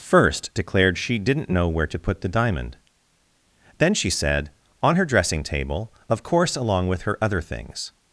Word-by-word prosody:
First, - - +4
declared 95 -2 +3
she 115 +7 -1
didn't 135 +10 -1
know 85 -1 +2
where 80 -1 0
to - - -7
put - - -4
the 100 - -3
Diamond. 90 - -1 1.0
Then - - +4
she - - +1
said, 70 +1 0 0.3
"on - - +5
her 195 +1 +4
dressing 90 - +2
table, 75 +9 -5 0.2
of 115 - 0
course, 175 -1 +2
along 100 -9 0
with 90 -1 -2
her 105 +1 -2
other 105 -5 0
things." 85 - -9
95 Hz, 175 wpm, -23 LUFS, 80-115 Hz, 1.0 s, on